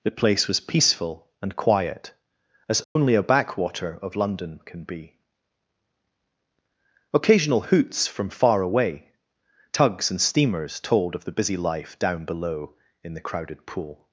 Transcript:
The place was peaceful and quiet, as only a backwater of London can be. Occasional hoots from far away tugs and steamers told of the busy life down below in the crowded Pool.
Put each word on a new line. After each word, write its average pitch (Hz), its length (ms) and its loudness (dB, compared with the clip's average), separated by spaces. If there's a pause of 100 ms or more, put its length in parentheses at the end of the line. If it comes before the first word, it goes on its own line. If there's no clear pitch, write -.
The 107 80 0
place 104 360 2
was 95 120 -2
peaceful - 680 0 (160)
and 95 120 -6
quiet, - 580 0 (540)
as 110 140 0
only 143 320 2
a 107 80 6
backwater 90 800 -2
of 95 140 -8
London 92 500 -2
can 85 180 -12
be. 82 300 -12 (2000)
Occasional 147 480 4
hoots - 460 2
from 101 220 -6
far 110 320 4
away 92 460 -2 (680)
tugs 117 380 2
and 92 80 -4
steamers 95 640 0
told 90 340 0
of 87 80 -8
the 92 80 -8
busy 101 260 -2
life 82 440 -4
down 87 260 -2
below 82 480 -6 (300)
in 82 100 -12
the 80 80 -10
crowded 80 460 -10
Pool. 76 460 -10